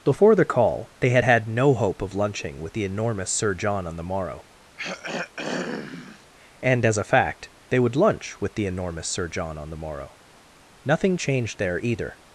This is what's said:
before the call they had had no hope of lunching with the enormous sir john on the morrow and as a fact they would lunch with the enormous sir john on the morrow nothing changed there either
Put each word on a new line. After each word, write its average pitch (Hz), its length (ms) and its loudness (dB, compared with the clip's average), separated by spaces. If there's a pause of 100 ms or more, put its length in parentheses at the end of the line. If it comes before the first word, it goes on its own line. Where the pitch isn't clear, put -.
before 202 300 6
the 180 120 6
call 113 440 2 (100)
they 127 120 2
had 123 140 6
had 113 260 4
no 127 240 4
hope 104 280 0
of 95 140 -6
lunching 98 460 -4
with 80 160 -8
the 107 100 -2
enormous 98 460 -4
sir 104 240 0
john 98 320 -2
on 82 100 -8
the 82 80 -8
morrow 87 400 -6 (2250)
and 123 240 2
as 110 140 2
a 98 60 -2
fact 101 440 0 (220)
they 127 80 2
would 120 180 2
lunch 175 440 0
with 101 160 -4
the 107 100 -2
enormous 90 420 -6
sir 92 200 -4
john 80 280 -6
on 76 140 -10
the 80 60 -10
morrow 76 400 -10 (680)
nothing 170 320 2
changed 127 420 -2
there 90 220 0
either 92 400 -4 (140)